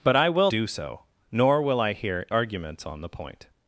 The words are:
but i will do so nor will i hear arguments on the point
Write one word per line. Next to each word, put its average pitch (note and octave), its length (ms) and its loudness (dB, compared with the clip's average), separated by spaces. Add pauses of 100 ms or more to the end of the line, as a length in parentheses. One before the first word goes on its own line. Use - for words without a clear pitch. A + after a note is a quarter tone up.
but C3 120 4
i D#3 140 4
will F3+ 220 2
do A2 200 0
so C#2+ 340 -10 (300)
nor C3+ 300 4
will C3+ 180 0
i G#2 140 0
hear F#2 360 -4
arguments G2+ 560 -2
on D2+ 160 -10
the E2+ 60 -8
point - 400 -14 (200)